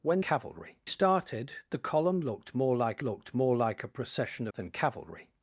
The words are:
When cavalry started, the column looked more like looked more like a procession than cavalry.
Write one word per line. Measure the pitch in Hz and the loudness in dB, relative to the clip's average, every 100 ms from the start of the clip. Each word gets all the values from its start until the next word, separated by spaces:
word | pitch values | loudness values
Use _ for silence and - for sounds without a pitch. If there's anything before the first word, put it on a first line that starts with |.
When | 151 185 | 2 2
cavalry | - 147 - - - _ | 2 0 0 -14 -16 _
started, | - - 190 190 - 110 135 - _ | -8 2 4 4 0 -8 -8 -12 _
the | 135 | -6
column | - 156 170 185 | 2 2 4 2
looked | 143 101 - 123 | 0 -4 -4 0
more | 131 123 | 2 4
like | 117 110 | 2 0
looked | 131 101 - 120 | -4 -4 -4 2
more | 131 120 | 4 4
like | 113 104 | 2 0
a | 110 | -8
procession | - 113 - 120 - 110 | -8 -6 -2 -4 -4 -6
than | - 90 | -6 -8
cavalry. | - 151 95 85 85 - _ | 0 0 0 -14 -16 -18 _